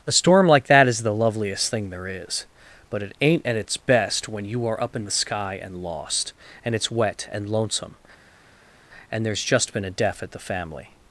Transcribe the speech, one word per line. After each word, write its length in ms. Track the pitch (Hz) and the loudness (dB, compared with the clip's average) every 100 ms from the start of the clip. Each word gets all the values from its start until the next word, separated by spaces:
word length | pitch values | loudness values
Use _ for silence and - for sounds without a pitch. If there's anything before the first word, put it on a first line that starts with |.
| - | 2
A 40 | |
storm 360 | - - 190 180 | 2 6 6 8
like 200 | 143 - | 6 8
that 200 | 139 131 | 6 6
is 140 | 113 | 4
the 120 | 113 | 0
loveliest 560 | 107 113 107 101 95 - | 2 2 0 -4 -2 -4
thing 200 | 113 101 | -4 -6
there 180 | 90 92 | -8 -10
is, 380 | 92 - - - _ - - _ | -10 -8 -8 -10 _ -20 -20 _
but 140 | 104 | -8
it 100 | 101 - | -8 0
ain't 240 | 143 165 | 2 2
at 100 | - | 0
its 220 | 113 98 - | -4 -4 -6
best 500 | - 120 98 - - | 2 4 4 -4 -6
when 200 | 107 101 | -8 -6
you 180 | 120 | -4
are 160 | 117 110 | -4 -2
up 140 | 120 | -4
in 100 | 120 | -6
the 60 | 101 | -4
sky 480 | - - 104 98 95 | -4 -2 -4 -4 -8
and 200 | 98 90 | -10 -10
lost, 500 | 87 78 - - - _ - - | -8 -8 -6 -6 -6 _ -20 -10
and 80 | 120 | -4
it's 160 | 113 - | -2 -2
wet 380 | 113 107 - - | 0 0 -2 -10
and 180 | 104 101 | -8 -4
lonesome, 460 | 110 110 - - - _ - _ _ _ _ _ _ _ - - | -2 -2 -4 -8 -18 _ -20 _ _ _ _ _ _ _ -20 -8
and 140 | 110 | -4
there's 180 | 110 104 | -2 -4
just 300 | - 127 - | 0 0 0
been 120 | 110 | -4
a 60 | 95 | -6
death 280 | 92 104 - | -2 -2 -2
at 120 | 95 | -12
the 60 | - | -14
family. 520 | - 95 85 73 - _ _ | -8 -6 -6 -12 -16 _ _